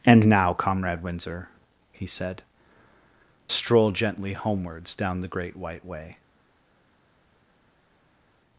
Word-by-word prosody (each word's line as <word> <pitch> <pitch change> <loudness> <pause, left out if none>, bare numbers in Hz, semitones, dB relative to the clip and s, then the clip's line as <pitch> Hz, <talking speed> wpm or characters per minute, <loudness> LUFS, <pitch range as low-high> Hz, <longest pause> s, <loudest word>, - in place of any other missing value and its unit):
"And 115 -3 +9
now, 95 -5 +5
Comrade 90 -3 -2
Windsor," 85 -1 -9 0.4
he - - -12
said, 90 0 -3 1.1
"stroll 110 -3 +5
gently 100 -1 -3
homewards 90 -5 -4
down 90 -3 -4
the 95 - -8
Great 90 0 -8
White 85 -1 -11
Way. 80 -3 -14
90 Hz, 100 wpm, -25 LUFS, 85-100 Hz, 1.1 s, And